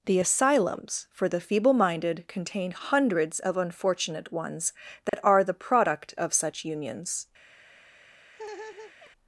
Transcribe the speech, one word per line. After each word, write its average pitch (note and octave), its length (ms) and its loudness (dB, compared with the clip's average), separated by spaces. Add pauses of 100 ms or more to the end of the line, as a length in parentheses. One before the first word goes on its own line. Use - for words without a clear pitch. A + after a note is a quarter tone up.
The F#3+ 140 4
asylums - 920 2
for F#3 160 -2
the F3 140 -2
feeble A3 320 4
minded E3+ 540 0
contain F3+ 420 -6
hundreds F3+ 680 0
of F#3 180 -2
unfortunate F3 760 -4
ones D#3+ 400 -6 (340)
that - 180 -4
are G3 180 8
the F#3 120 0
product G3+ 640 0
of E3 160 -2
such - 320 -2
unions. D3+ 600 -8 (2000)